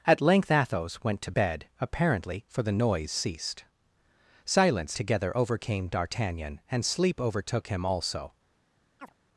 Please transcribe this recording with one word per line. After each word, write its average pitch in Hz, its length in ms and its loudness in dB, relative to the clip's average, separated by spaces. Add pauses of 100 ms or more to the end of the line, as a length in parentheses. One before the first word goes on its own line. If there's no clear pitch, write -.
At 160 160 6
length 175 300 6
Athos 117 520 2
went 107 200 0
to - 80 -6
bed, 87 380 0 (140)
apparently, 120 680 0
for - 140 -2
the 104 80 0
noise 98 400 2
ceased. - 540 -6 (800)
Silence 135 520 2
together 101 420 -2
overcame 107 520 -2
D'Artagnan 85 800 -4
and 120 160 -2
sleep 180 360 0
overtook 110 460 -2
him 90 180 -2
also. 85 480 -4 (1040)